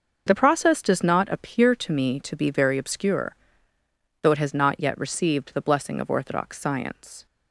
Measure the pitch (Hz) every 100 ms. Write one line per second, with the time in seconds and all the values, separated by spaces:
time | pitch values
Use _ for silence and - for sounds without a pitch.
0 | _ _ - 202 269 330 339 311 - 185
1 | 175 175 190 170 - - 247 247 - 147
2 | 131 135 - 147 147 139 135 135 - -
3 | 196 160 - _ _ _ _ _ _ _
4 | _ _ 156 147 147 143 143 - 139 -
5 | 143 - 170 143 - - - 143 - 143
6 | - 131 131 - - - 147 135 - -
7 | - - _ _ _